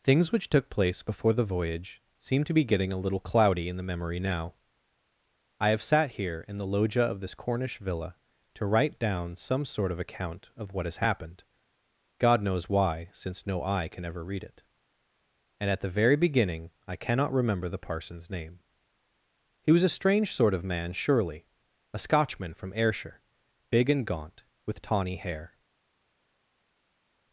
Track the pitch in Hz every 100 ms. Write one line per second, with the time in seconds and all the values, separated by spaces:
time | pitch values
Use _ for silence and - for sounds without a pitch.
0 | - 143 170 226 - - - - 92 -
1 | - 104 113 110 107 90 85 82 92 -
2 | _ _ - 135 151 160 127 98 95 95
3 | 95 95 - 113 104 87 87 90 92 87
4 | 85 87 95 87 82 _ _ _ _ _
5 | _ _ _ _ _ _ 107 110 - 151
6 | 147 - 95 82 - 101 98 101 107 123
7 | 120 98 95 - - 120 127 - 98 85
8 | 82 - _ _ _ - 104 110 147 -
9 | 110 92 87 87 - 131 147 - 95 85
10 | 90 - 90 82 - - 101 95 85 -
11 | 113 98 80 87 _ _ _ _ _ _
12 | _ _ 120 120 101 92 - 98 92 80
13 | 82 - 95 92 - 92 78 98 82 -
14 | 85 85 85 98 - _ _ _ _ _
15 | _ _ _ _ _ _ 101 95 98 92
16 | 117 147 170 135 95 80 82 _ - 92
17 | - 120 143 131 120 98 87 92 - 82
18 | - 87 85 90 80 87 _ _ _ _
19 | _ _ _ _ _ _ - 170 180 -
20 | 190 202 214 - 110 92 92 87 85 85
21 | - 131 87 76 _ _ _ _ _ -
22 | - 151 147 - 90 - 95 104 113 -
23 | - - _ _ _ _ _ 117 123 143
24 | 110 82 78 - _ _ - - - 104
25 | 92 92 92 80 82 _ _ _ _ _
26 | _ _ _ _ _ _ _ _ _ _
27 | _ _ _